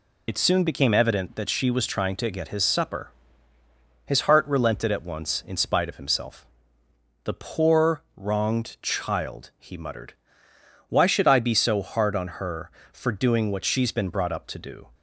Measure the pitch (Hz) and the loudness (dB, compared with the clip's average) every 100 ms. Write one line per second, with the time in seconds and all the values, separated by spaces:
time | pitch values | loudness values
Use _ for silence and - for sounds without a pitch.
0 | _ _ - - - 185 170 135 131 107 | _ _ -8 -2 2 4 2 2 4 6
1 | 117 101 92 - 101 - 127 123 - - | 4 2 -2 -6 -6 -2 0 0 -2 -2
2 | 95 98 117 92 80 101 - - 165 78 | -2 -2 -4 -6 -6 -2 0 0 -4 -8
3 | - _ _ _ _ _ _ _ _ _ | -10 _ _ _ _ _ _ _ _ _
4 | - 139 - 151 143 139 117 110 110 101 | -4 0 4 4 4 2 2 2 0 -2
5 | 87 80 80 - - 95 - 90 85 - | -4 -8 -6 -8 -6 -6 0 0 -2 -8
6 | 69 - 64 - _ _ _ _ _ _ | -4 -4 -4 -14 _ _ _ _ _ _
7 | _ _ - - - - 160 160 160 156 | _ _ -8 -8 -8 0 4 4 2 0
8 | _ - 98 107 107 113 113 - - - | _ -10 -2 0 0 0 -4 -10 -6 -6
9 | - 98 73 58 - _ - 85 78 60 | -2 -2 -2 -8 -16 _ -14 -10 -8 -10
10 | 58 _ _ _ _ _ _ _ _ 127 | -14 _ _ _ _ _ _ _ _ 2
11 | 185 - 156 131 120 110 - 107 95 - | 4 4 6 6 4 0 2 0 0 0
12 | 107 95 92 - 92 82 82 - - - | 0 0 -4 -6 -6 -6 -10 -18 -20 -4
13 | 127 104 127 117 107 98 - - 127 - | -4 0 2 4 2 0 -2 0 0 0
14 | 95 95 87 80 - 85 69 53 - - | -2 -2 -2 -4 -8 -12 -12 -14 -18 -20